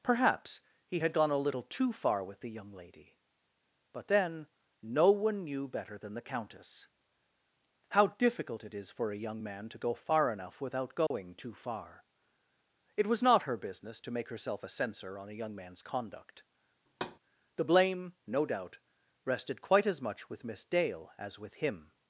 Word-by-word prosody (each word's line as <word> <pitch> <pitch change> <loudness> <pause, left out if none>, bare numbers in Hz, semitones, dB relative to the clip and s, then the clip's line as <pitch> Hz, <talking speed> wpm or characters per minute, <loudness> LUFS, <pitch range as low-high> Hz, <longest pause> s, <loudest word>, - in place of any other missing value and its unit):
Perhaps 245 0 +3 0.3
he 175 - -1
had 165 0 +1
gone 155 -2 +5
a 140 - +4
little 140 -3 0
too 255 - 0
far 100 - +1
with 100 +1 -12
the 120 - -8
young 105 -2 -12
lady; 90 -2 -19 0.7
but - - -11
then 170 -7 +3 0.3
no 155 - +7
one 205 -1 +1
knew 140 -3 -4
better 105 -4 -7
than 105 0 -11
the 120 - -6
countess - - -7 1.0
how 205 0 +8
difficult 205 - 0
it 105 -1 -12
is 100 -2 -7
for 105 - -2
a 100 - -6
young 110 0 -6
man 105 +1 -8
to - - -12
go 120 - 0
far 155 -1 +3
enough 95 0 -8
without 130 -1 -4
going 95 - 0
too - - -9
far. - - -9 0.9
It 210 - +4
was 235 +2 +3
not 240 -5 +8
her 125 -4 -1
business 110 +2 -5
to - - -8
make 120 -1 -4
herself - - -3
a - - -9
censor 95 +1 -1
on 100 +1 -12
a 105 +2 -11
young 110 -2 -6
man's 90 -1 -6
conduct. 125 -6 -7 1.1
The - - +1
blame, 180 +1 +5
no 145 - +2
doubt, 90 -11 -5 0.5
rested - - -2
quite 200 +2 +6
as 195 -4 +1
much - - -6
with - - -12
Miss 115 -4 -2
Dale 175 0 0
as 100 0 -8
with 105 -1 -13
him. 90 - -4
125 Hz, 180 wpm, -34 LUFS, -, 1.1 s, how